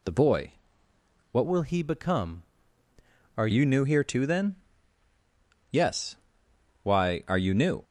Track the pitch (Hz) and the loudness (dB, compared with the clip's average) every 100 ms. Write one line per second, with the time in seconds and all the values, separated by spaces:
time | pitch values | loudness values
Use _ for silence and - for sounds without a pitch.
0 | - 85 147 87 - - _ _ _ _ | -2 2 2 2 -2 -18 _ _ _ _
1 | _ _ _ 123 131 180 147 175 151 156 | _ _ _ -2 0 -2 -2 -4 -4 -4
2 | 170 165 85 85 - _ _ _ _ - | -2 -2 -2 -8 -18 _ _ _ _ -20
3 | _ _ _ - 110 110 143 135 135 147 | _ _ _ -4 0 2 2 2 2 0
4 | 135 123 139 175 202 185 _ _ _ _ | 0 -2 0 0 -2 -6 _ _ _ _
5 | _ _ _ _ _ _ _ 139 160 - | _ _ _ _ _ _ _ 0 0 -2
6 | - - _ _ _ _ _ _ 101 98 | -12 -16 _ _ _ _ _ _ 0 2
7 | 90 87 - 95 92 98 175 - - | 2 -2 -2 0 2 2 0 -2 -8